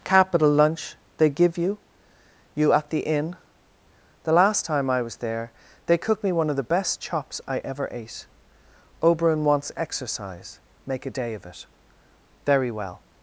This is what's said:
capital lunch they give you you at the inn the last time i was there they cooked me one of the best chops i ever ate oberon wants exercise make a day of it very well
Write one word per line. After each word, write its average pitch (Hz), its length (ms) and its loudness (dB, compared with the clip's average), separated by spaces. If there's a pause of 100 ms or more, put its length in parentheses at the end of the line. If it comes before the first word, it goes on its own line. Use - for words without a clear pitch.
capital 185 460 4
lunch 151 460 2 (220)
they 156 120 4
give 170 280 2
you 185 220 -2 (720)
you 151 200 4
at 151 160 2
the 156 100 -2
inn 156 360 -2 (880)
the 160 100 2
last 190 320 4
time 143 240 -2
i 127 140 0
was 117 140 -8
there 113 360 -4 (320)
they 170 120 4
cooked 214 280 -2
me 196 80 0
one 160 180 0
of 143 80 -2
the 135 60 -2
best 180 380 -2
chops - 460 -6
i 131 120 -4
ever 139 320 -6
ate - 360 -12 (760)
oberon 160 420 2
wants 147 320 0
exercise 101 840 -8 (260)
make 131 180 -6
a 135 60 -6
day 120 240 -4
of 101 100 -12
it - 220 -16 (800)
very 135 240 2
well 101 320 -8 (200)